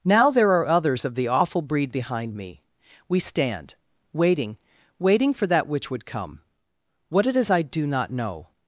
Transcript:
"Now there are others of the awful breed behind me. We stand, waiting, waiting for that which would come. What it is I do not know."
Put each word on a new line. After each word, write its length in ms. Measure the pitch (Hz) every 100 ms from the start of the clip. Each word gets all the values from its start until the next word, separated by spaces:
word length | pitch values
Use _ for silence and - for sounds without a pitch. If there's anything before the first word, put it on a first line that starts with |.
"Now 260 | 180 214 269
there 180 | 262 208
are 140 | 180 143
others 360 | 170 156 127
of 120 | 135
the 120 | 120 120
awful 340 | 131 170 180
breed 300 | 143 147 139
behind 460 | 131 120 120 113
me. 260 | 107 92 82 _ _ _ - _
We 120 | 180
stand, 560 | - - 131 95 69 - _ _ _
waiting, 440 | 151 175 170 107 110 _ _ _ _
waiting 340 | 185 214 277
for 140 | 269 185
that 200 | 170 -
which 220 | 147 -
would 160 | 127
come. 360 | - 113 87 73 _ _ _ _ _ _ _
What 160 | 180
it 100 | 233
is 140 | 262 208
I 120 | 180
do 240 | 151 165 147
not 240 | 139 117
know." 380 | 127 113 82 82 _